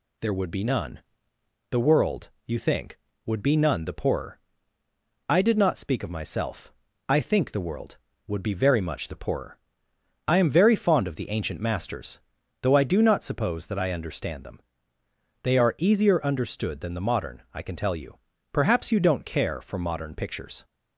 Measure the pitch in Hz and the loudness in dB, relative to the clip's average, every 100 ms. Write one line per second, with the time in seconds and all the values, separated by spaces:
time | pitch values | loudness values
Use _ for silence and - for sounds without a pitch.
0 | _ _ 110 95 92 95 110 127 71 - | _ _ -4 -2 -2 -2 -2 -2 -4 -12
1 | _ _ _ _ _ _ _ 123 127 156 | _ _ _ _ _ _ _ 0 4 4
2 | 90 67 - _ - 117 - 107 55 - | 2 -2 -12 _ -6 -2 0 -2 -6 -18
3 | _ _ - 110 131 156 151 95 80 - | _ _ -6 -2 0 2 2 0 -4 -2
4 | 139 87 67 - _ _ _ _ _ _ | 0 0 -4 -16 _ _ _ _ _ _
5 | _ _ - 160 196 214 190 - - 131 | _ _ 0 2 2 4 2 0 -2 -2
6 | 85 85 78 113 71 - - _ _ _ | -2 -6 -4 -4 -4 -8 -20 _ _ _
7 | - 143 - 214 147 104 85 73 52 - | 0 0 2 0 0 -4 -6 -8 -12 -18
8 | _ _ - 101 101 92 131 123 87 71 | _ _ -6 -4 -2 2 2 4 0 -6
9 | - 85 - 76 - - _ _ _ _ | -8 -8 -4 -4 -8 -20 _ _ _ _
10 | _ _ - 175 170 139 214 226 - 151 | _ _ 2 4 6 6 6 4 4 2
11 | 90 80 92 110 98 87 113 98 - 67 | 2 -4 -4 -2 -2 -4 -2 -2 -4 -8
12 | - - _ _ _ _ 127 139 131 196 | -10 -14 _ _ _ _ 4 4 4 4
13 | 226 196 - 113 104 82 - 95 95 85 | 4 2 -2 -2 -2 -4 -6 -4 -2 -4
14 | 80 - 92 73 64 - _ _ _ _ | -6 -8 -8 -8 -12 -20 _ _ _ _
15 | _ _ _ _ 131 131 120 - 190 202 | _ _ _ _ 0 4 2 2 2 4
16 | 208 180 143 135 117 - 98 76 87 87 | 4 4 2 -2 -2 -2 -4 -4 -6 -4
17 | 104 120 69 62 _ - 85 87 104 85 | -2 -2 -2 -12 _ -12 -10 -4 -4 -4
18 | 64 - _ _ _ - 143 240 - 214 | -8 -18 _ _ _ 0 2 2 2 2
19 | 170 139 - 156 98 67 - 95 87 82 | 2 0 -2 -2 -2 -4 -8 -6 -4 -4
20 | 78 - 101 - - - _ _ _ | -8 -8 -8 -8 -10 -14 _ _ _